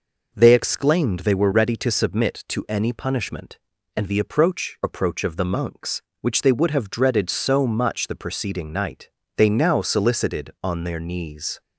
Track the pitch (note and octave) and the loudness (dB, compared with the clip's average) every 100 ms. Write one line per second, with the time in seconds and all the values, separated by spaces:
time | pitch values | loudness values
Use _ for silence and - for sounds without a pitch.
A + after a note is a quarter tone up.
0 | _ _ _ G#2 A#2 A#2+ - - C#3 F3 | _ _ _ 6 8 8 4 -2 0 2
1 | C3+ F2+ G#2 G2 G2+ G2+ A2 A#2 B2 - | 0 0 0 2 2 2 2 0 -2 0
2 | G2+ G2+ A#2 - - - - G#2 A2+ A#2+ | 0 2 0 -2 -8 -8 -4 -2 -2 -2
3 | C3 C3+ - - - - _ _ _ - | -4 -4 -4 -10 -12 -20 _ _ _ -6
4 | F#2 G2+ G2+ - F3 F3+ - - F#2+ - | -2 -2 0 2 2 0 -12 -6 -8 -2
5 | F#2 - F#2+ E2 F2+ A2 B2+ - - - | -2 -2 -4 -2 -2 -2 -4 -8 -10 -10
6 | _ _ A#2 - C#3 A#2+ E3 C#3+ G#2 - | _ _ -4 2 2 2 0 0 -4 0
7 | C3 A2+ F2+ - - C#3 C3 A2 A#2+ - | 2 2 -2 -4 0 0 2 0 -2 -2
8 | - E2 F2+ - G2+ F2 D#2 E2+ F#2+ C2 | -8 -6 -8 -6 -6 -6 -4 -4 -4 -8
9 | - _ _ - G#2+ G#2+ E3+ C3 F#2 G#2 | -20 _ _ 2 4 4 2 0 0 0
10 | G#2+ A#2+ E2+ D#2 C#2 _ F#2 E2+ F2 E2 | 2 0 -2 -4 -10 _ -4 -2 -4 -4
11 | E2 F2+ E2 D2+ - - _ | -6 -6 -6 -10 -12 -12 _